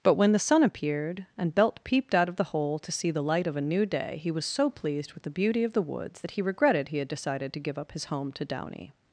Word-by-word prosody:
But - - +7
when 205 +1 +6
the 210 - +5
sun 305 +8 +6
appeared, 160 - -1
and 170 -4 -2
Belt 210 +6 +4
peeped 260 -6 +1
out 175 0 +6
of 175 - -7
the 200 - +1
hole 150 -1 -2
to 175 - -11
see 170 +1 0
the 155 -2 -2
light 160 +5 +1
of 165 -3 -2
a 145 - -2
new 170 +9 +2
day, 195 - -4
he 170 - -2
was 160 -1 -3
so 280 +1 +2
pleased 150 - -5
with - - -17
the - - -6
beauty 215 +9 +1
of 230 -1 -1
the 220 - +3
woods 165 - -8
that 170 - -8
he 205 - -3
regretted 195 - +3
he 150 -1 -3
had 140 -2 -4
decided 135 -3 -4
to 155 - -6
give 145 -1 -5
up 145 +1 -8
his 155 -3 -6
home 140 -2 -5
to - - -6
Downy. - - -9
165 Hz, 285 wpm, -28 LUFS, 150-200 Hz, -, But